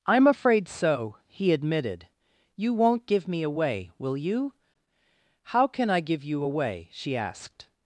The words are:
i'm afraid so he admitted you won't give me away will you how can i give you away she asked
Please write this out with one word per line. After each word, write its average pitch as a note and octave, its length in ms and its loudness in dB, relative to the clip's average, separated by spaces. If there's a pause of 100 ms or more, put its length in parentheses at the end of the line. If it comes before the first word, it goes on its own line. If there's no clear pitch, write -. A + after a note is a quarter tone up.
i'm B3+ 220 6
afraid A#3 400 2
so B2 500 -2 (100)
he F#3+ 240 0
admitted C#3+ 560 -2 (480)
you A3+ 180 -2
won't A#3 320 2
give G3 220 0
me E3+ 160 -2
away D3 560 -2
will C3+ 180 -4
you A3 360 -4 (880)
how B3+ 240 2
can B3 220 -2
i F#3 100 2
give D#3 240 -4
you D3 200 -4
away B2+ 480 -4
she - 240 -6
asked - 520 -8 (180)